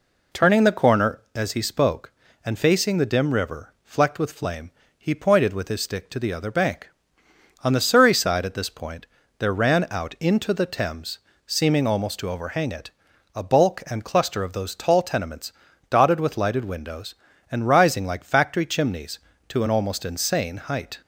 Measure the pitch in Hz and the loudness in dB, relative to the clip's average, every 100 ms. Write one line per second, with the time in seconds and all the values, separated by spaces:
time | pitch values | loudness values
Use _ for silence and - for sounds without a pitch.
0 | _ _ _ - 175 214 220 202 127 107 | _ _ _ 2 4 6 4 4 4 4
1 | 107 - _ 113 107 117 - - 131 78 | 2 -2 _ -6 -4 -4 -4 0 0 0
2 | - _ _ _ - 110 156 185 - 190 | -14 _ _ _ -8 0 2 2 0 -2
3 | 127 123 147 120 85 80 - _ _ - | 0 0 0 0 -2 -8 -14 _ _ 0
4 | 143 - 156 - 92 82 85 _ _ _ | 0 0 -8 -4 -8 -8 -12 _ _ _
5 | - 151 - 202 110 95 92 107 - 95 | -6 -4 2 4 2 -2 -6 -6 -6 -8
6 | _ 127 117 85 104 165 175 - - _ | _ -6 -6 -6 -4 -2 -2 -4 -18 _
7 | _ _ _ _ _ _ 127 131 - 247 | _ _ _ _ _ _ 0 0 4 6
8 | 254 190 98 87 95 98 - - 80 82 | 6 4 0 -2 -4 -6 -10 -10 -12 -12
9 | - _ _ _ 107 95 117 165 - 98 | -18 _ _ _ -4 2 2 2 0 -6
10 | 82 - 165 214 - 190 180 - 90 80 | -8 -4 0 0 -2 -4 -4 -4 -6 -6
11 | 82 - _ _ _ - 156 151 123 104 | -12 -16 _ _ _ 0 2 2 2 0
12 | 101 - 95 90 85 160 151 80 - _ | -2 -6 -8 -6 -6 -6 -6 -8 -14 _
13 | _ _ _ 113 92 131 180 - - 113 | _ _ _ -12 2 4 4 0 -8 -8
14 | - - - 104 95 98 95 - - 175 | 0 0 0 -4 -6 -6 -8 -6 2 2
15 | 175 120 82 76 - _ _ _ _ 117 | 2 -4 -4 -12 -16 _ _ _ _ 4
16 | 143 165 156 - 101 123 107 87 78 80 | 4 4 -2 -2 -2 -2 -6 -10 -10 -12
17 | 101 - _ _ _ 123 117 151 180 104 | -14 -20 _ _ _ -4 4 6 6 2
18 | 92 90 - 135 151 180 160 - 139 87 | -4 -6 0 0 2 -2 -2 -2 -2 -4
19 | 71 - _ _ _ 127 110 110 101 95 | -10 -16 _ _ _ -4 0 0 0 -6
20 | 90 87 - 180 85 92 - 135 80 - | -8 -6 -2 -2 -4 -8 -8 -8 -8 -16